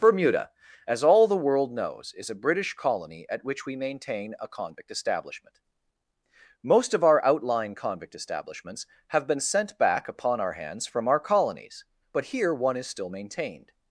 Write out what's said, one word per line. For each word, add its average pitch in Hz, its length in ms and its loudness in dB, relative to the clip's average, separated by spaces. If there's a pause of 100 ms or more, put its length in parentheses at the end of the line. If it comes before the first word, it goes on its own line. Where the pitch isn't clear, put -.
Bermuda, 180 480 4 (380)
as 120 160 0
all 214 240 8
the 196 100 2
world 139 340 2
knows, 87 460 -6
is 98 140 -10
a 107 40 -6
British 160 380 -2
colony 85 560 -4
at 117 160 -8
which 135 220 -6
we 135 80 -8
maintain 131 680 -8
a 110 60 -10
convict 87 420 -12
establishment. 85 720 -6 (1040)
Most 214 320 4
of 165 80 2
our 156 200 6
outlying 117 520 2
convict 90 400 -8
establishments 82 720 -10 (220)
have 143 180 0
been 143 120 0
sent 202 380 -4
back 92 300 2
upon 123 340 -2
our 90 120 -2
hands 82 340 -10
from 117 200 -4
our 143 120 4
colonies, 147 680 -2 (280)
but 139 120 -2
here 214 260 -2
one 127 260 0
is 127 100 -8
still 92 220 -8
maintained. 98 640 -10 (180)